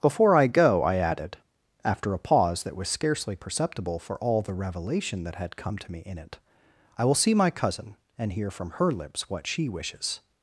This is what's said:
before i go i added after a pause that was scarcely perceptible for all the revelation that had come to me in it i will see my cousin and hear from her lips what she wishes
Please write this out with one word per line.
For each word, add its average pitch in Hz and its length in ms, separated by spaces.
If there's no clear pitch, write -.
before 196 340
i 143 120
go 123 340
i 87 140
added 82 420
after 101 280
a 92 60
pause 90 440
that - 120
was 95 140
scarcely 151 460
perceptible 87 640
for - 180
all 113 240
the 98 120
revelation 92 720
that 85 100
had 87 200
come 110 220
to - 140
me 85 140
in 92 120
it 80 220
i 117 80
will 139 100
see 220 200
my 190 160
cousin 107 460
and 110 160
hear 104 160
from 90 220
her 175 200
lips 82 380
what 90 160
she 160 220
wishes - 540